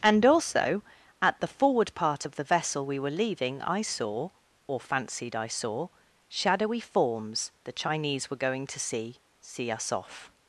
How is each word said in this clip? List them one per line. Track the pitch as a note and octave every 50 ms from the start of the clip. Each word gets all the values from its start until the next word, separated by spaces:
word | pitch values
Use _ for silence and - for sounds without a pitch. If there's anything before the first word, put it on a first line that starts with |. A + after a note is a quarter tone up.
| -
And | G#3+ G#3+ G#3+ G#3
also, | B3+ D#4 E4+ - - - - - C3 E3+ G#3 - - - - - - _ _
at | F#3 F3+ - _
the | F3
forward | - - - C4 C#4 C4 A#3 G#3 - _
part | - F3 D#3 D3 - -
of | D3 -
the | - C#3+
vessel | - F3 E3+ - - - C#3+ C#3
we | C#3 C#3 C#3
were | C3+ C#3+
leaving | D3 F3 A3 A3+ F3+ - B2+ B2+ C3+ C#3
I | - - F3 G3+
saw, | G#3+ - - - A#2+ G#2 G#2 A2+ D3+ F#3 _ _ _ _ _ _ _
or | - C3+ A#2+
fancied | - - D3 C3 A#2 - - - B2 A#2+ -
I | A2+ A2
saw, | A2+ - - - A2+ G#2+ B2 E3 - _ _ _ _ _ _ _ _
shadowy | - - - G3 F#3 G3 A3 G#3+ A#3 A#3
forms | - - _ G3+ D#3+ A#2+ A2+ A2+ A2 G#2+ A2 - - - _ _ _
the | C3
Chinese | - - - D#3+ D#3 D#3 D3+ C#3+ C#3 C3 - -
were | C#3
going | A#2+ C3+ C3 C3 C3 C#3
to | - - C3+
see | - - - A#2 A2 A#2 B2 _ _ _ _ _
see | - - - - B2 A#2
us | A2+ A2 - -
off. | A#2+ F#2+ F#2 - - - - - _ _ _